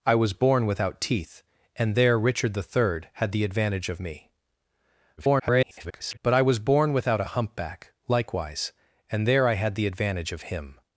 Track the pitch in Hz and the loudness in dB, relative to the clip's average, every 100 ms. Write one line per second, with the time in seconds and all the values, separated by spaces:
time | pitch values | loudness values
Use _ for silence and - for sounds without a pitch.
0 | - 117 110 95 131 131 110 101 95 - | 2 2 2 2 2 2 0 0 -4 -4
1 | - 110 80 - _ _ _ - 113 104 | -2 -2 -4 -14 _ _ _ -4 0 4
2 | 123 117 117 123 120 101 - 127 110 82 | 4 4 2 0 -2 -2 -2 0 0 -2
3 | - - 104 107 104 101 107 95 92 87 | -8 -6 -2 0 -2 0 0 -2 -6 -8
4 | 90 76 _ _ _ _ _ _ _ _ | -8 -10 _ _ _ _ _ _ _ _
5 | _ - 139 139 - 123 - - 85 - | _ -4 2 2 4 2 2 -4 -14 -12
6 | - - 123 127 135 117 107 143 151 135 | -12 -4 2 4 4 2 2 2 4 0
7 | 123 107 95 123 110 - 82 67 - _ | 0 -2 -2 -4 -4 -6 -10 -10 -20 _
8 | - 120 117 90 78 76 - _ _ _ | -2 -2 0 -6 -6 -8 -10 _ _ _
9 | _ 107 107 131 127 101 110 101 101 92 | _ -2 2 4 4 2 -2 0 -2 0
10 | 104 92 82 82 - 87 71 67 _ | -2 -2 -6 -10 -8 -10 -10 -18 _